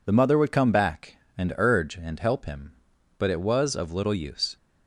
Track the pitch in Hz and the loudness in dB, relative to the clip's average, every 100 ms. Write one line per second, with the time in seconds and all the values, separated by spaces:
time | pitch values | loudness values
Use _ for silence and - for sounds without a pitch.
0 | - 110 131 151 147 143 127 104 98 78 | 2 2 4 4 2 2 4 4 2 -4
1 | - _ _ - 90 69 113 107 76 90 | -18 _ _ -6 -4 0 2 2 0 -8
2 | 82 80 113 135 - 71 71 _ _ _ | -10 -4 -2 -2 -6 -12 -14 _ _ _
3 | _ _ 98 85 98 123 147 - 82 87 | _ _ -2 0 0 0 0 -4 -4 -2
4 | 104 104 71 - - - _ _ | -2 -2 -4 -8 -8 -10 _ _